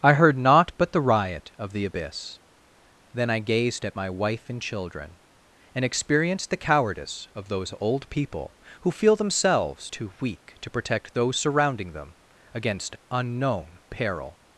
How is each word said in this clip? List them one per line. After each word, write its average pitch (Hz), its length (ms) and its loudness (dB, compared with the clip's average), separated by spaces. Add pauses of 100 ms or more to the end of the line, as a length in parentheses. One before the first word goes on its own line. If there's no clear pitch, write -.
I 143 100 8
heard 151 220 8
naught 135 440 6
but 175 140 0
the 170 80 2
riot 101 580 0
of 101 140 -8
the 101 120 -2
abyss. 82 540 -8 (720)
Then 120 160 -2
I 113 80 2
gazed 113 480 0
at 101 140 -6
my 95 120 -4
wife 104 400 -4
and 117 120 -8
children, 87 560 -8 (580)
and 127 80 -2
experienced 160 680 0
the 185 120 -4
cowardice 107 720 0
of 101 140 -12
those 95 320 -4
old 120 280 -2
people 135 460 -6 (260)
who 185 100 0
feel 214 260 4
themselves 165 760 0
too 104 220 -10 (100)
weak - 400 -8
to - 80 -12
protect - 460 -4
those 123 220 0
surrounding 139 580 0
them 76 240 -14 (380)
against 107 420 -4 (160)
unknown 120 680 -2 (120)
peril. 85 500 -4 (180)